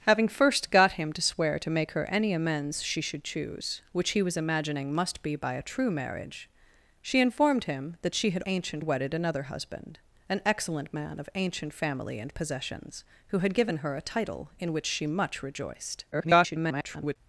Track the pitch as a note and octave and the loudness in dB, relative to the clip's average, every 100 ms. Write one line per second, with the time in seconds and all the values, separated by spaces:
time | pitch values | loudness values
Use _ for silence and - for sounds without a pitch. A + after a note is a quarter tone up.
0 | - G#3+ A3 - C#4 - - F#3+ F#3+ - | 6 6 4 6 4 4 6 8 8 4
1 | D#3 D#3+ - - D#3 D3 - D#3+ D#3 D#3+ | -4 0 -2 2 0 0 0 0 0 -2
2 | - G3+ G#3+ E3+ E3 D3+ C#3+ D3+ - - | 0 0 2 2 0 0 -2 -4 -4 -4
3 | - D3+ - D#3+ C#3+ - - - - F3+ | -4 -6 -6 -6 -6 -6 -8 -8 -4 -2
4 | F3 G#3+ F#3 E3+ D#3+ D#3+ D3+ C#3+ C#3 D3+ | 0 2 2 0 0 0 0 -4 -2 -2
5 | F3+ - D3+ D3 C3 B2+ - - C4 D3+ | -2 -4 -4 -4 -4 -6 -6 -2 0 0
6 | B2+ - - - - _ - _ _ _ | -4 -6 -8 -12 -16 _ -20 _ _ _
7 | - C4 B3+ - D4 C4 - C3+ C#3+ E3+ | 2 4 4 6 4 4 0 -6 -6 -4
8 | F3 - G#3+ E3+ - F#3 - D3+ D#3 C3+ | -2 2 0 0 -2 -2 -2 -4 -2 0
9 | C3+ D#3+ E3+ C#3 C3+ - - - - - | 0 0 0 -2 -4 -8 -8 -10 -12 -18
10 | _ _ - F#3 G#3 G#3+ - D#3 D3 D3+ | _ _ -4 0 2 0 -2 -4 -4 -6
11 | D3+ D3+ D3 F#3+ F#3 - D3+ - D#3 C3 | -6 -8 -6 -2 -2 -2 -8 -2 -2 -2
12 | C3+ A#2+ B2+ - D#3+ C3+ - - - - | -4 -6 -8 -6 -4 -4 -6 -10 -10 -16
13 | - - - G3 F#3+ F#3+ A#3 D#3 D3 C#3 | -18 -20 -4 0 2 2 2 0 -2 -4
14 | - A3+ G#3+ - D3 - F3 D#3 - - | -4 -4 -4 -6 -10 -6 -2 -2 -2 -2
15 | D3+ F3 F3+ - C3+ - F#2+ A#1+ - - | -2 0 -2 -4 -10 -8 -8 -8 -12 -12
16 | - D3+ D#3+ E3+ F3+ D#3 D#3+ C#3 - D3+ | -6 -4 6 8 8 2 0 -2 -4 -6
17 | D3 - | -4 -4